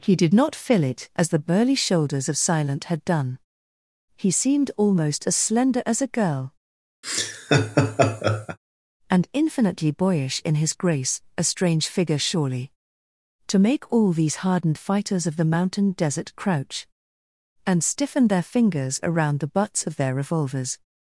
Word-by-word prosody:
He 195 - +4
did 170 0 +2
not 285 +8 +4
fill 220 - +2
it 130 -1 -6
as 170 -2 +1
the 165 -3 0
burly 225 - +3
shoulders 150 - +1
of 155 - -2
Silent 150 -2 +1
had 170 -4 -4
done. 140 -7 -2 0.8
He 200 -4 0
seemed 275 - +2
almost 175 -8 +1
as - - +3
slender 245 +6 +2
as 225 +2 0
a 275 - 0
girl, 160 - -3 2.6
and 180 -2 +3
infinitely 250 - 0
boyish 150 -5 -1
in 160 -2 0
his 155 0 +1
grace 145 -8 -1 0.2
a 175 - 0
strange 165 -2 +2
figure, 165 -6 -1
surely, 135 -4 -2 0.7
to 200 - +2
make 245 +9 +2
all 220 -5 +4
these 160 -3 0
hardened 180 -5 0
fighters 195 -3 -2
of 160 - -4
the 170 - 0
mountain 185 +5 +1
desert 165 -3 -3
crouch, 170 -10 -4 0.8
and 180 -5 +1
stiffen 285 - +2
their 195 -5 +2
fingers 160 - 0
around 155 -4 0
the 155 - -4
butts 195 +8 -1
of 170 -4 -7
their 130 -2 -1
revolvers! 140 -3 -3
170 Hz, 150 wpm, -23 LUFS, 150-205 Hz, 2.6 s, He